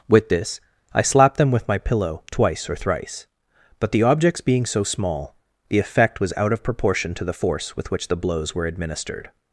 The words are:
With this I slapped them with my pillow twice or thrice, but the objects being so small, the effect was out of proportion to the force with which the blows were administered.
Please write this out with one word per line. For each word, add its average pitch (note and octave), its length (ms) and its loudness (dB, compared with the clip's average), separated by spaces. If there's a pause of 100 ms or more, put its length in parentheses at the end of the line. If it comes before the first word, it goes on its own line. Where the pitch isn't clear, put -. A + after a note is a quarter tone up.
With A2 200 6
this - 300 -2 (340)
I - 80 4
slapped C3+ 360 6
them C#3+ 140 4
with A#2+ 160 0
my G2+ 100 0
pillow F#2+ 540 -2
twice F#2 380 0
or D#2 60 -2
thrice, - 520 -6 (520)
but A2 120 -2
the G#2+ 120 4
objects D#3 380 2
being B2+ 240 2
so G#2+ 180 -2
small, E2 520 -6 (340)
the G#2 100 2
effect - 400 2
was F#2 160 -2
out G#2 160 0
of A2+ 120 -4
proportion F#2+ 520 -2
to F#2+ 100 -6
the F2 80 -4
force - 460 -4
with - 140 -8
which - 160 -6
the F2 100 -2
blows E2+ 380 -4
were E2+ 100 -2
administered. E2 640 -8 (240)